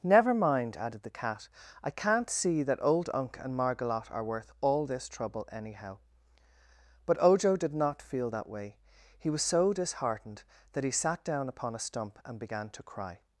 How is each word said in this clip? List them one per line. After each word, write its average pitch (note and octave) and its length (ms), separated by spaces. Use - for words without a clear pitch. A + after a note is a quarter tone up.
"Never A3+ 300
mind," C#3 440
added A2+ 260
the A#2 60
cat. A2 380
"I C#3+ 80
can't A3 380
see E3 340
that C3+ 180
old E3 320
Unc C3 260
and C3 160
Margolotte B2 560
are A2+ 120
worth A2 280
all C#3+ 240
this C3 220
trouble, A2 440
anyhow." G#2 480
But - 160
Ojo F#3+ 340
did D#3+ 180
not D3 280
feel B2 300
that A2 180
way. G#2 280
He - 120
was D3+ 140
so F3+ 300
disheartened A#2+ 680
that C#3 100
he C3+ 80
sat D#3+ 320
down C#3+ 240
upon A#2+ 280
a A2+ 40
stump G#2+ 460
and A#2 140
began G#2+ 320
to - 120
cry. F#2 380